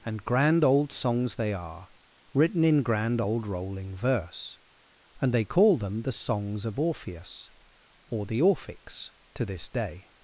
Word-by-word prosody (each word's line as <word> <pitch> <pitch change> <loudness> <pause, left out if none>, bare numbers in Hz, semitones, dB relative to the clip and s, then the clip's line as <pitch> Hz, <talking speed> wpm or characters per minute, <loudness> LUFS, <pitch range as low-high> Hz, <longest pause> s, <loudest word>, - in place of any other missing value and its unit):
And 110 -3 -6
grand 150 +6 +4
old 140 +1 +4
songs 125 -2 +1
they 110 -2 -1
are, 90 0 -9 0.4
written 160 +4 +3
in 155 -3 +5
grand 115 -1 0
old 115 0 -1
rolling 95 0 -6
verse; 100 -5 -2 0.6
and 130 -2 +1
they 115 -2 +3
call 195 - +5
them 105 -2 -4
the 130 +3 -3
Songs 105 -1 0
of 115 +3 -4
Orpheus, 95 - -4 0.6
or 110 -3 -3
the 110 +4 -3
Orphics, 185 +1 0 0.2
to - - -2
this 95 -7 -5
day. 90 +3 -6
115 Hz, 150 wpm, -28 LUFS, 100-135 Hz, 0.6 s, in